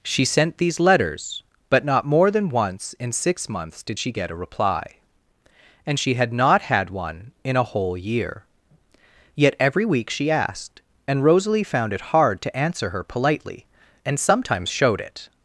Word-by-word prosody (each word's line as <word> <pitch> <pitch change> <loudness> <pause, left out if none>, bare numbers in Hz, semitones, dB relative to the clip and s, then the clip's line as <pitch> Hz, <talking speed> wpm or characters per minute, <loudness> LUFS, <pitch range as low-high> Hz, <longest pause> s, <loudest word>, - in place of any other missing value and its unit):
She 135 - +1
sent 155 +5 +2
these 170 -1 -1
letters, 185 +1 +2 0.3
but - - +4
not - - +2
more 165 +7 +5
than 210 -3 0
once 105 - -3
in 120 -1 -6
six 175 +10 -1
months 85 -8 -9
did 110 -2 -7
she 125 +1 -4
get 85 -6 -6
a 85 - -9
reply, 90 0 -3 0.9
and 145 -2 -2
she 130 -1 +1
had 125 -1 0
not 135 +12 +5
had 95 -2 0
one 95 - -10
in 130 -1 -2
a 125 - +4
whole 95 -4 -4
year. 110 +4 -5 0.9
Yet 145 -2 +4
every 140 +11 +2
week 130 - -1
she 145 +2 -1
asked, 155 - -3 0.3
and 140 0 0
Rosalie 200 +7 +4
found 115 - -2
it 95 - -7
hard 160 -1 +4
to - - -7
answer 160 +7 -2
her 90 -3 -7
politely, 145 +4 -3 0.4
and 140 +1 -2
sometimes 200 +6 +1
showed - - +2
it. - - -12
135 Hz, 175 wpm, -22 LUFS, 110-160 Hz, 0.9 s, more